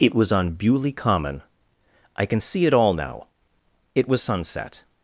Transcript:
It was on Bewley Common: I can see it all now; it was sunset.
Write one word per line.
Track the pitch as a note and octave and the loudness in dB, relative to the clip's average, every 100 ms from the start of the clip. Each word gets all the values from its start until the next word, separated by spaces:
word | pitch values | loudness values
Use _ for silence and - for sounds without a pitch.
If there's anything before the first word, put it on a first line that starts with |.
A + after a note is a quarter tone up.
It | C3 | 4
was | A2+ G#2 | 4 2
on | G2+ F2+ | 2 0
Bewley | E2 G#2 C3+ C#3+ | 0 0 2 -2
Common: | C3+ A#2 F#2 C#2+ C#2 - _ _ _ _ _ _ - | -2 0 0 -2 -8 -14 _ _ _ _ _ _ -6
I | |
can | G#2 A2 | -2 -2
see | - F#3+ E3+ | -2 0 2
it | |
all | C3 A2 | 4 4
now; | E2 C#2 A1+ - _ _ _ _ _ _ C3+ | 0 -6 -12 -18 _ _ _ _ _ _ -2
it | B2+ | 0
was | B2+ | 0
sunset. | - G2 E2 - - - _ _ | 0 -4 -4 -8 -10 -16 _ _